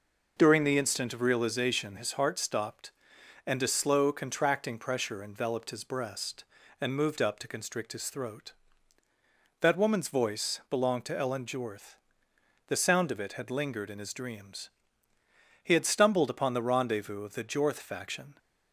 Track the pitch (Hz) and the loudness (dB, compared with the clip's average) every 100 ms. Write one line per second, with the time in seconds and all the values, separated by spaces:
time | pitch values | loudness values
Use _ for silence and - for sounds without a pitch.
0 | _ _ _ - 156 156 147 143 139 - | _ _ _ 6 8 8 6 2 2 -2
1 | 120 117 123 120 117 110 123 120 107 98 | -4 0 2 2 2 0 0 0 -4 -8
2 | 117 - 139 180 - 113 107 - - _ | -8 -2 -2 0 -2 -2 -4 -8 -20 _
3 | _ - - - - 131 127 - 143 143 | _ -20 -20 -12 -4 -2 0 0 2 4
4 | 143 143 131 - 143 135 - 104 - 127 | 4 0 -8 0 0 0 -4 -8 -4 -4
5 | - 104 104 101 117 113 - 110 - 131 | -4 -6 -10 -6 -4 -4 -6 -12 -6 -6
6 | 113 98 - - - _ - _ 131 135 | -6 -6 -10 -10 -20 _ -20 _ -4 0
7 | 156 147 110 - - 110 - 117 110 113 | -2 2 0 0 -12 -10 -8 -8 -8 -8
8 | - 143 123 107 - _ _ _ _ _ | -8 -6 -8 -8 -18 _ _ _ _ _
9 | _ _ _ _ _ _ 165 170 214 214 | _ _ _ _ _ _ 2 4 2 2
10 | 143 135 113 107 - - _ 127 127 123 | 0 2 2 0 -6 -6 _ 0 0 0
11 | - 175 135 135 117 135 120 101 - - | -4 -2 -2 -2 -6 -6 -8 -10 -18 -20
12 | _ _ _ _ _ _ _ 139 - 180 | _ _ _ _ _ _ _ 2 6 4
13 | 165 104 101 - 113 127 147 110 101 104 | 4 -2 -6 -8 -4 -2 -2 -4 -6 -8
14 | 101 - 127 107 98 - - _ _ _ | -10 -8 -8 -10 -14 -16 -16 _ _ _
15 | _ _ _ _ _ _ - 165 - - | _ _ _ _ _ _ 2 4 4 6
16 | 208 190 131 - 135 123 120 127 123 107 | 6 6 2 2 0 2 2 2 2 0
17 | 101 101 104 - 113 147 147 - - 95 | -2 -10 -8 -8 -4 0 0 0 -8 -10
18 | 95 - 135 - _ _ _ | -8 -10 -10 -20 _ _ _